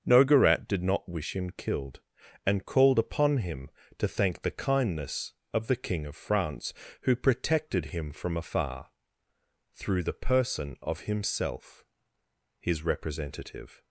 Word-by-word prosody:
Nogaret 135 +3 +7
did 100 -3 0
not 95 +2 0
wish 85 -1 -5
him 90 -1 -3
killed, 70 -5 -5 0.4
and 100 0 +2
called 130 -2 +6
upon 145 +5 +2
him 80 - -4 0.3
to - - +1
thank 95 -4 0
the - - -1
kindness 110 - -1 0.2
of 110 0 0
the 130 - +3
King 90 -10 -4
of 75 0 -9
France, - - -1 0.3
who 130 - +4
protected 145 +5 +1
him 80 -5 -5
from 85 +3 -4
afar, 85 - -3 0.8
through 90 -2 -1
the - - -2
person 125 - 0
of - - -4
himself, 105 -1 -3 0.7
his 85 -3 -1
representative. 75 -3 -5
95 Hz, 135 wpm, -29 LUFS, 80-130 Hz, 0.8 s, Nogaret